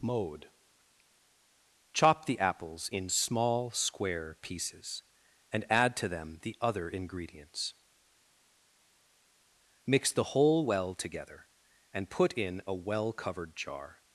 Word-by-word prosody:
Mode. 120 0 -3 1.4
Chop 155 0 +7
the 135 -6 -1
apples 85 -3 -1
in 95 -2 -4
small 120 +5 +3
square 85 -8 -1
pieces, 85 0 -6 0.5
and 110 0 -2
add 125 +3 +6
to 110 - 0
them 80 -3 -8
the 110 -1 -7
other 115 -8 0
ingredients. 85 -5 -6 2.1
Mix 135 +1 +5
the - - +2
whole 155 +3 +6
well 95 -1 +1
together, - - -9 0.4
and 95 -2 -5
put 180 -7 +3
in 95 -4 -2
a 95 - -2
well 105 +4 -2
covered 85 -6 -7
jar. - - -9
100 Hz, 115 wpm, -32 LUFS, 90-120 Hz, 2.1 s, Chop